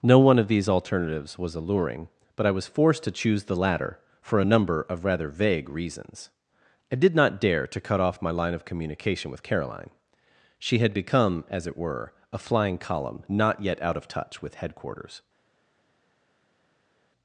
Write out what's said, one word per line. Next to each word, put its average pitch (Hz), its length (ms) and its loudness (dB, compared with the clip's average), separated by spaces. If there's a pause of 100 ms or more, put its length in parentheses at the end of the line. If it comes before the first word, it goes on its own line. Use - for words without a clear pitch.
No 123 140 10
one 135 220 10
of 104 80 2
these 104 200 2
alternatives 85 680 -2
was 87 160 -6
alluring, 82 540 -2 (280)
but 107 120 0
I 101 40 4
was 95 140 -4
forced 156 380 2
to 104 80 -4
choose 104 320 0
the 98 120 -2
latter. 90 440 -2 (200)
For - 200 0
a 98 60 2
number 95 460 2
of 87 160 -8
rather 87 240 -2
vague 80 400 -2
reasons, 78 640 -12 (600)
I 127 60 -2
did 165 180 4
not 123 240 4
dare 85 280 2
to - 160 -8
cut 98 180 0
off 90 220 0
my 85 80 -2
line 85 240 -2
of 82 100 -8
communication 82 680 -6
with 64 120 -14
Caroline. 60 480 -4 (680)
She - 200 -2
had 110 160 2
become, 98 560 0
as 87 160 -6
it 85 100 -8
were, 73 380 -8 (180)
a 113 60 -8
flying 104 400 -2
column 67 500 -6
not 107 320 0
yet 95 220 -2
out 82 160 -2
of - 100 -10
touch - 320 -10
with 73 140 -12
headquarters. - 680 -14 (2000)